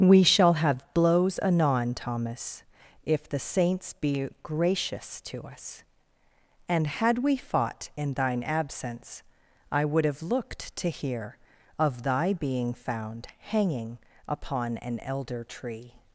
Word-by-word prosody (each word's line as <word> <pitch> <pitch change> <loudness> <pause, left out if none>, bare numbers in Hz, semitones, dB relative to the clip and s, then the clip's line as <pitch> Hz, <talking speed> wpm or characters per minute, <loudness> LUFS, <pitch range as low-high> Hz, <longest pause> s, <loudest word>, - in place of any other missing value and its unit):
We 190 0 +11
shall 175 -1 +9
have 145 -5 +1
blows 175 +2 +5
anon, 145 -10 +3
Thomas, 120 0 -5 0.4
if 155 -1 0
the 140 - -1
saints 180 +5 0
be 140 -2 -1
gracious 170 +5 -1
to - - -8
us; - - -12 0.8
and 165 -3 +2
had 230 +11 +2
we 280 +1 +3
fought 255 - -2
in 145 -2 -3
thine 130 -2 0
absence, 135 -4 -4 0.5
I 145 +1 +2
would 155 +1 +2
have 150 +1 -1
looked 245 +8 -4
to 175 - 0
hear 125 -9 -6 0.4
of 145 -6 +1
thy 135 +10 +1
being 130 -8 -2
found 115 -1 -7
hanging 130 - -1 0.3
upon 125 -5 -3
an 120 -1 -5
elder 130 -3 -5
tree." 120 0 -10
145 Hz, 130 wpm, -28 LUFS, 120-170 Hz, 0.8 s, We